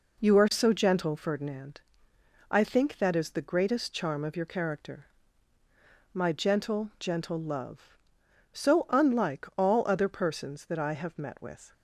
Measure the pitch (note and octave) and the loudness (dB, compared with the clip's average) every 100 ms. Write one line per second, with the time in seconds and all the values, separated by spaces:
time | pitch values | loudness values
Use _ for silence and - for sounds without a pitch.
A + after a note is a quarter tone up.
0 | _ _ G#3 G3+ G#3 - A3+ G3+ G3+ F#3 | _ _ 6 6 6 4 2 4 2 2
1 | D#3+ D3+ E3+ C#3+ C#3+ C3+ C#3 - _ _ | 0 -4 -6 -4 -6 -10 -14 -20 _ _
2 | _ _ _ _ _ G3+ G#3+ B3+ C#4+ - | _ _ _ _ _ 0 4 2 0 0
3 | F#3+ E3+ D#3 - C#3+ F3 G3 A#3+ - - | 0 0 -2 -6 -2 0 0 -2 -6 -6
4 | E3+ D3 D3+ E3+ E3 F#3 E3 D3+ - C#3 | -4 -4 -6 -6 -8 -4 -4 -6 -12 -16
5 | - _ _ _ _ _ _ _ _ _ | -18 _ _ _ _ _ _ _ _ _
6 | _ F#3 F3+ D#3 G3+ G3+ A3 G#3 G#3+ _ | _ -2 -2 0 2 0 0 -4 -4 _
7 | - E3+ - E3 D#3+ C#3+ A#2+ A2 - _ | -4 -4 -4 -6 -4 -6 -6 -14 -20 _
8 | _ _ _ _ _ - - E4 - B3+ | _ _ _ _ _ -4 2 2 4 2
9 | D4+ A#3+ F#3+ C#3 - - F#3+ A#3 - F#3 | 4 2 0 -4 -8 0 2 2 2 0
10 | G3 - F3 D3+ C#3 C#3+ - E3 D3 D3+ | 0 0 -4 -2 -10 -12 -8 -4 -4 -4
11 | E3+ - C#3 - - - - _ | -8 -8 -10 -10 -16 -16 -20 _